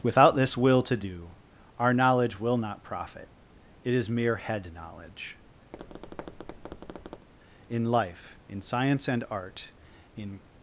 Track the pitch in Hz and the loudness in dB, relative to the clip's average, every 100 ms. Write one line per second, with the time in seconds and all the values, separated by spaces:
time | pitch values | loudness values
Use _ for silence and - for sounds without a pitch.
0 | 120 135 147 139 131 - 131 131 123 120 | 4 8 8 8 2 4 6 6 4 -2
1 | 98 90 85 - - - - - 120 123 | -4 -10 -14 -18 -20 -20 -20 0 2 6
2 | 131 127 120 98 113 123 110 98 - 92 | 4 4 2 -2 0 0 -2 -8 -10 -10
3 | - - - - - - - - 123 123 | -10 -12 -18 -20 -20 -20 -20 -8 0 0
4 | 107 117 117 110 - 107 90 82 82 82 | 0 0 0 0 -4 -6 -6 -14 -16 -16
5 | 82 - - - - - - - - - | -18 -16 -16 -16 -20 -20 -20 -18 -16 -16
6 | - - - - - - - - - - | -14 -14 -14 -16 -18 -16 -16 -16 -16 -16
7 | - - - - - - - 117 117 120 | -16 -20 -20 -20 -20 -20 -6 -2 2 2
8 | 95 85 - - - 101 - 123 135 139 | 0 -6 -20 -20 -12 -10 -4 0 2 0
9 | - 120 117 104 92 - - - - - | 0 -4 -4 -8 -8 -14 -16 -20 -20 -20
10 | - - 101 98 - - | -18 -12 -12 -12 -18 -20